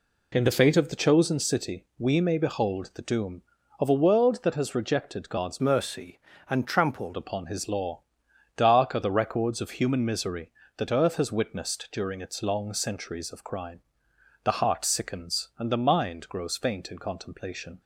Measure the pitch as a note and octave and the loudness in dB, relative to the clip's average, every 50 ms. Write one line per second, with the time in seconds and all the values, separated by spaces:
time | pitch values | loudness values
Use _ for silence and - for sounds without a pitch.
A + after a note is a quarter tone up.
0 | _ _ _ _ _ _ - B2+ B2 A#2 - - - C#3+ D#3 E3+ D3+ - - - | _ _ _ _ _ _ 0 2 2 4 6 6 6 8 8 6 2 2 -4 0
1 | - D3+ D3+ E3 E3 - D#3+ C#3 - - C#3+ A#2+ - - F2+ F2+ _ _ _ _ | 4 6 6 6 6 4 0 -2 0 0 -2 -2 -2 -4 -8 -8 _ _ _ _
2 | A#2 B2+ C#3+ E3 F3+ F3 E3 D#3 D#3 C#3+ - - A#2 G2+ F#2+ F#2+ F2+ - _ - | 0 2 2 4 2 2 2 2 0 -2 0 0 0 0 0 -2 -6 -8 _ -14
3 | - - A#2+ A#2 G#2 F#2 F2+ F2 _ _ _ _ _ _ _ - C#3+ C3 C#3 C#3 | -4 -2 0 0 0 -2 -6 -10 _ _ _ _ _ _ _ -2 2 2 4 6
4 | D3+ F3+ G#3 A3+ A#3+ B3+ A#3 - - F3 - D3 C#3 - - B2+ A2 - D3 C#3 | 6 6 6 6 4 2 2 2 -2 -2 0 0 -4 -2 -2 -4 -2 0 -2 -2
5 | - - - G2+ F2 - - - F2+ F2+ - - C3 C3+ C#3 B2 - - - F#2+ | -2 -4 -12 -12 -10 -6 -4 -4 -4 -4 -4 -2 2 2 2 2 0 -2 -10 -10
6 | F2+ E2+ - _ _ - - - - - C3 B2+ B2 - - F3+ E3 D3+ - - | -14 -16 -18 _ _ -20 -20 -20 -6 -2 -2 -2 -2 2 2 2 2 2 0 -4
7 | G2+ E2+ F2 F#2+ - - - F#2+ F2 D#2+ G2+ F#2 - - G2+ G2+ F#2 F2 E2 - | -8 -8 -8 -10 -8 -6 -8 -6 -6 -6 -8 -6 -4 -4 -4 -2 -2 -4 -8 -10
8 | _ _ _ _ _ _ _ _ _ _ _ - A#2 A2+ A#2 B2 C3 C3 - A#2 | _ _ _ _ _ _ _ _ _ _ _ 4 6 8 8 6 6 4 -2 -2
9 | G#2+ G#2 F#2+ G#2+ A2+ - - A#2 A2+ A#2+ A#2 - A2+ - - - B2+ B2+ C3+ C3 | 0 2 2 2 0 0 -2 -2 0 0 -2 -4 -8 -8 -2 0 0 2 2 2
10 | A#2 A2+ A2+ G2 - G2 F2 F2 D#2+ _ _ _ - _ _ - A2 - A#2+ C3 | 0 0 -2 -2 -4 -4 -6 -6 -10 _ _ _ -20 _ _ -6 -2 0 2 2
11 | D#3+ E3+ - - - - A2 G#2+ A2 - - - - - - - - - - A2+ | 2 2 2 0 -2 0 0 -2 -2 -2 -4 -8 -6 -6 -8 -8 -10 -10 -6 -6
12 | G2+ F#2+ F#2+ F#2+ F2+ - - - A2 G2+ G2+ G#2 G2+ G#2+ G2+ - - A#2 G2+ F#2+ | -4 -4 -4 -8 -10 -10 -8 -4 -2 -2 -2 -2 -4 -6 -6 -4 -4 -4 -6 -8
13 | - - E2 E2+ E2 - - - _ - - F#2+ F2+ E2+ F2 - _ _ _ _ | -8 -10 -8 -8 -8 -10 -12 -14 _ -10 -8 -8 -8 -10 -14 -16 _ _ _ _
14 | _ _ _ _ _ _ _ _ _ G#2 - - - A2+ E2+ - - - - - | _ _ _ _ _ _ _ _ _ -2 0 2 2 0 0 0 0 -2 -2 -2
15 | - - - F2+ E2+ F2 - - - - _ - A#2 A#2 A#2+ A#2 A#2+ C#3 E3 F3 | -4 -6 -8 -10 -8 -6 -6 -6 -6 -8 _ -8 -2 -2 -2 2 4 4 4 2
16 | B2+ F2+ E2+ E2 - - - F#2 F2 E2+ - - - C3 G#2 F#2 F2+ - F#2 F2 | 0 -4 -6 -10 -14 -10 -8 -8 -6 -6 -6 -4 -2 -4 -4 -4 -10 -12 -14 -8
17 | - G#2 F#2 F2 - - F2+ - - F#2+ F2+ - - - F#2+ F#2 _ | -8 -8 -8 -8 -12 -16 -14 -12 -12 -10 -10 -10 -12 -14 -16 -16 _